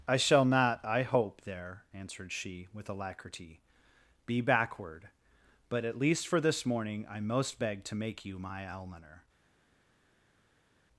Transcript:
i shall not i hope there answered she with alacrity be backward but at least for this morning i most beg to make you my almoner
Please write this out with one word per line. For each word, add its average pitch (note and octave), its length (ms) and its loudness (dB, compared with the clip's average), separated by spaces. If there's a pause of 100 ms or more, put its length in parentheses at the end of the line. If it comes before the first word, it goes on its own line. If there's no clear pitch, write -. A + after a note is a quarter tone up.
i C3 100 4
shall C3+ 280 8
not B2+ 380 4
i A#2 200 0
hope A#2 380 2
there F2+ 420 -12 (100)
answered F#2 380 -12
she F2+ 420 -10
with G#2+ 160 -12
alacrity F#2+ 720 -10 (640)
be A#2+ 160 0
backward A2+ 680 0 (600)
but A#2 160 -2
at A#2 120 -4
least D3+ 300 2
for E3+ 140 2
this D#3 240 2
morning G#2+ 440 -2
i G#2 100 -10
most A#2 400 -2
beg G#2 260 -4
to - 100 -8
make A2 300 -6
you G2 140 -8
my F#2+ 280 -10
almoner F2+ 560 -14 (1700)